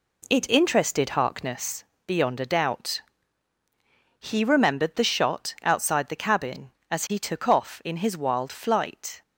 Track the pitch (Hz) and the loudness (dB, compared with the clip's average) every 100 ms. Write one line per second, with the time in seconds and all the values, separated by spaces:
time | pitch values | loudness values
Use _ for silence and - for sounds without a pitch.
0 | _ _ - 254 - 254 349 226 160 - | _ _ -2 0 2 2 4 2 0 -2
1 | 135 - 127 - 131 123 - - _ _ | 0 0 -2 -2 -10 -8 -10 -10 _ _
2 | - 180 131 127 127 170 147 - - - | -4 0 0 -2 -2 0 0 -4 -8 -8
3 | _ _ _ _ _ _ _ _ _ _ | _ _ _ _ _ _ _ _ _ _
4 | _ _ - 220 220 294 180 139 160 - | _ _ -4 0 4 6 6 4 -2 0
5 | 233 - 131 160 - - - 165 - 151 | 0 2 0 0 -10 -4 0 0 2 0
6 | 139 151 214 208 - 139 135 _ _ 165 | -2 -6 0 0 0 -10 -18 _ _ -6
7 | - 208 - 165 240 160 - - 170 165 | -2 -4 -4 -4 4 2 2 -12 -8 -4
8 | 220 175 139 123 127 - - 220 156 - | -4 -2 -2 -2 -4 -6 0 0 0 -8
9 | - - _ | -14 -14 _